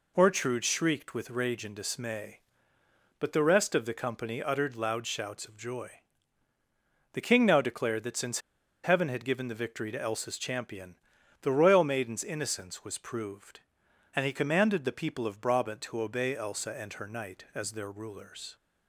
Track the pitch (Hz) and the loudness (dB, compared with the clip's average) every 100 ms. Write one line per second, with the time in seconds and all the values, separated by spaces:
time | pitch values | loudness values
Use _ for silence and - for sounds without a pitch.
0 | _ - 190 190 139 120 - - 165 147 | _ 6 6 6 0 0 0 0 0 0
1 | - 120 - 120 123 117 104 104 98 - | -4 -8 -4 -2 -2 -2 -6 -8 -8 -6
2 | 117 110 104 - _ _ _ _ _ _ | -6 -6 -10 -16 _ _ _ _ _ _
3 | _ _ 143 160 151 196 - 156 113 - | _ _ -2 2 6 6 4 0 0 -4
4 | 127 110 113 120 - 139 143 113 110 113 | -4 -4 -6 -4 -2 0 -2 0 -2 -2
5 | 117 - 104 104 - 107 117 123 104 - | -4 -6 -6 -8 -16 -10 -8 -8 -10 -16
6 | _ _ _ _ _ _ _ _ _ _ | _ _ _ _ _ _ _ _ _ _
7 | _ - - 247 226 151 127 - 120 110 | _ -10 2 6 8 6 4 -2 -2 0
8 | 117 - 123 117 - _ _ _ - 175 | -4 -6 -4 -6 -10 _ _ _ 2 2
9 | 160 123 113 127 127 110 117 - 107 127 | 2 -2 -2 -2 -4 -4 -6 -4 -6 -4
10 | 120 110 - - - 127 117 98 92 87 | -4 -4 -6 -8 -4 -4 -6 -12 -12 -18
11 | _ _ _ _ 143 135 170 190 151 135 | _ _ _ _ 0 6 8 8 6 2
12 | 117 110 208 156 135 - 92 - 107 - | 0 -4 -6 -4 -4 -4 -8 -14 -12 -12
13 | - 120 104 98 - - _ _ _ _ | -6 -6 -6 -10 -16 -20 _ _ _ _
14 | _ - 135 135 143 165 214 196 127 - | _ -2 -2 -2 2 4 4 4 -2 -2
15 | 160 135 113 101 123 123 117 107 - 117 | -6 -2 -4 -2 2 2 0 -6 -8 -4
16 | 110 120 127 135 107 101 - 139 104 - | -4 -2 -2 -2 -6 -6 -8 -8 -10 -10
17 | 101 117 101 92 - - 104 110 101 101 | -10 -8 -10 -14 -12 -8 -6 -6 -10 -10
18 | 110 95 - - - - _ _ | -12 -12 -16 -16 -16 -16 _ _